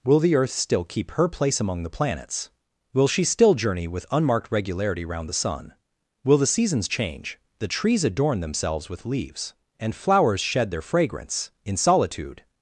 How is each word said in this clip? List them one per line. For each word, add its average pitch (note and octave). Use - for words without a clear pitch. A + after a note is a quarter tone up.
Will C#3+
the D#3+
earth C3
still -
keep -
her E3+
place C#3+
among F#2
the E2
planets; F2
will C3+
she F3+
still G#3+
journey G2
with F2
unmarked C3+
regularity F#2+
round E2
the -
sun; D2+
will C#3+
the C#3
seasons F3
change, -
the G#2+
trees G#3+
adorn C3
themselves D#2+
with -
leaves, G#2
and A2
flowers E3
shed A#2
their E2
fragrance, -
in G2
solitude? F#2